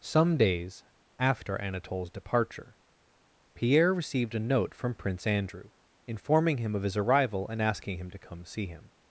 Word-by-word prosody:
Some 165 +2 +4
days 95 - +1 0.4
after 130 -6 +1
Anatole's 95 -2 -5
departure 110 +5 -3 0.8
Pierre 155 +9 +5
received 130 -10 -2
a 110 - -1
note 120 +3 +1
from 125 -1 -4
Prince 95 -1 -5
Andrew, 100 -2 -2 0.4
informing 155 +7 +2
him 110 -3 -3
of 100 - -1
his 100 0 -2
arrival 110 -3 +3
and 110 0 -5
asking 105 -3 -1
him 90 0 -9
to 100 - -13
come 85 -2 -15
see 100 +4 -6
him. 85 -3 -15
110 Hz, 160 wpm, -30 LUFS, 95-130 Hz, 0.8 s, Pierre